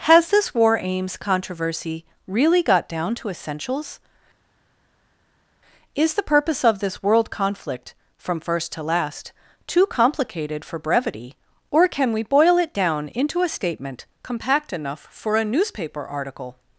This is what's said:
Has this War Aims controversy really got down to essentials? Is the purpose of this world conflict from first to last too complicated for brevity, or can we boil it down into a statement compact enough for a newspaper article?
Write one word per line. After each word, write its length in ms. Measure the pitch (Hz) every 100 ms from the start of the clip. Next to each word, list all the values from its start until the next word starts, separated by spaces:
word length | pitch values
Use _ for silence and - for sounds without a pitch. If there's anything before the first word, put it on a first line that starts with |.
Has 240 | - 330 330
this 260 | 415 403
War 240 | 233 226 220
Aims 340 | 185 185 185
controversy 880 | - 208 185 185 165 165 160 170 160 _ _
really 380 | - 202 302 359
got 260 | 330 180 -
down 240 | 165 170
to 160 | 233 214
essentials? 720 | 175 - 151 - 269 302 - _ _ _ _ _ _ _ _ _ _ _ _ _ _ _ _ _ _ _ -
Is 200 | 311 -
the 140 | 403
purpose 320 | 294 294 -
of 180 | 240 202
this 220 | 196 -
world 280 | 196 226 220
conflict 640 | - 196 202 - 127 - - _ _
from 200 | - 170
first 320 | - 165 -
to 80 | -
last 500 | 156 175 151 - - _ _ _ -
too 200 | 349 392
complicated 800 | - 240 294 247 175 151 151 -
for 120 | 160
brevity, 580 | 151 196 254 110 123 - _ _ _
or 180 | 302 359
can 240 | - 254
we 100 | 220
boil 360 | 226 277 330 349
it 160 | 330
down 340 | - 180 151 151
into 360 | 233 294 349
a 40 | 359
statement 560 | - 180 - 135 127 - _
compact 500 | - 233 254 285 -
enough 320 | 165 147 151 -
for 240 | - 220 214
a 80 |
newspaper 600 | 214 254 427 - 156 151
article? 540 | 131 143 135 - 127 - _